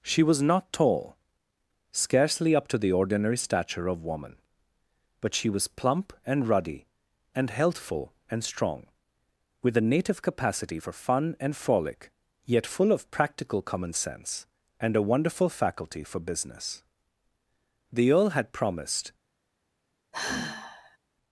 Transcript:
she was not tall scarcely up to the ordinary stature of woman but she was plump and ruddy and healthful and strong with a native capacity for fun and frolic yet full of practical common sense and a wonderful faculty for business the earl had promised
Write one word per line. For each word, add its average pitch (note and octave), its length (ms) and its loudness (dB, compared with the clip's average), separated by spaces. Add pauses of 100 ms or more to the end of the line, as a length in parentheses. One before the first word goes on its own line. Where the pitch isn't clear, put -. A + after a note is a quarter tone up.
she - 220 2
was D3+ 180 4
not E3+ 320 2
tall A2 420 2 (760)
scarcely D#3 640 2
up C#3+ 140 2
to B2 100 0
the G2+ 120 2
ordinary G#2 460 2
stature F2 500 -2
of F2 160 -4
woman D#2 360 -8 (840)
but G#2+ 140 -2
she - 120 0
was G2 200 0
plump D3 440 -2 (140)
and C3 220 0
ruddy E2+ 400 0 (480)
and C3 160 -2
healthful B2+ 600 -2 (160)
and A2 160 -4
strong - 440 -4 (760)
with A#2+ 160 2
a A2 100 4
native E3+ 360 0
capacity G2+ 560 -2
for E2+ 160 -8
fun C#3+ 480 -2
and C#3 160 -4
frolic E2+ 560 -2 (320)
yet A#2 200 2
full G3+ 280 2
of - 180 -2
practical - 500 -2
common F2+ 320 -6
sense - 540 -8 (320)
and A2+ 160 0
a G#2+ 80 4
wonderful D#3 460 2
faculty E2 560 -4
for - 160 -6
business - 640 -10 (1080)
the A#2+ 200 4
earl G3 160 4
had D3+ 240 -2
promised F2 580 -4 (2250)